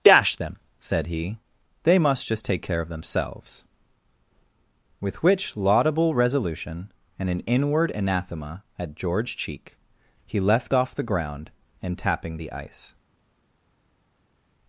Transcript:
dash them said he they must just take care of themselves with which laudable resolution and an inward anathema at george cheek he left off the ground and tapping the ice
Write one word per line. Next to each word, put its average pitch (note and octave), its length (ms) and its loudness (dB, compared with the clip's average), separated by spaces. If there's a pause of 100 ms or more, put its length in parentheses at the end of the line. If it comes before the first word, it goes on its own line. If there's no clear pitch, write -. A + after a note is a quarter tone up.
dash D#3+ 320 6
them D#2+ 220 -6 (220)
said E2 280 -2
he E2+ 300 -4 (460)
they F3+ 160 6
must C#3+ 260 2
just - 180 -4
take F#2 200 -2
care E2+ 180 -2
of E2 80 -6
themselves - 720 -4 (1400)
with G2+ 240 -4
which F#3+ 340 2
laudable C#3+ 580 4
resolution G2 760 -2 (280)
and F#2+ 100 0
an F2+ 120 0
inward C#3+ 500 0
anathema F2+ 720 -4 (140)
at D#2+ 180 -6
george F#2+ 420 -2
cheek - 400 -10 (480)
he G#2+ 140 -4
left G#2 340 2
off B2+ 220 0
the A#2+ 140 -6
ground D#2 420 -4 (300)
and F2 160 -4
tapping E2+ 400 -2
the D#2+ 160 -8
ice - 420 -12 (1800)